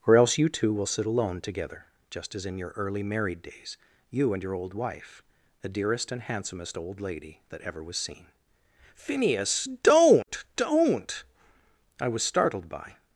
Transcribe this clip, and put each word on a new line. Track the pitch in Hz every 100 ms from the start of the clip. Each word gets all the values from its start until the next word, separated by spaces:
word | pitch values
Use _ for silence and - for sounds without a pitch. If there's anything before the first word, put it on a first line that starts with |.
| -
Or | 113
else | 120 -
you | 156
two | - 110
will | 104 98
sit | -
alone | 107 120 107 92
together, | 107 92 80 - - _ _
just | - -
as | 104
in | 92 92
your | 87
early | - 98 101
married | 101 110 101 85
days | - - - - _ _ _
you | 120 135
and | 95
your | 95
old | 95 92
wife | 98 120 78 - - _ _ _ _
the | -
dearest | 98 101 117 -
and | 123
handsomest | - 110 - 90 85
old | - 85 98
lady | 98 78 78 78 _
that | 80
ever | 92 80
was | 80
seen." | 90 - 78 85 _ _ _ _ _ -
"Phineas | - - 285 226 104 101 - 269 254
don't | - 311 330 160 104 - -
don't." | - 240 302 330 123 87 - - _ _ _ _ _ _ -
I | 127
was | 113
startled | - 180 185 101 87
by | - - - _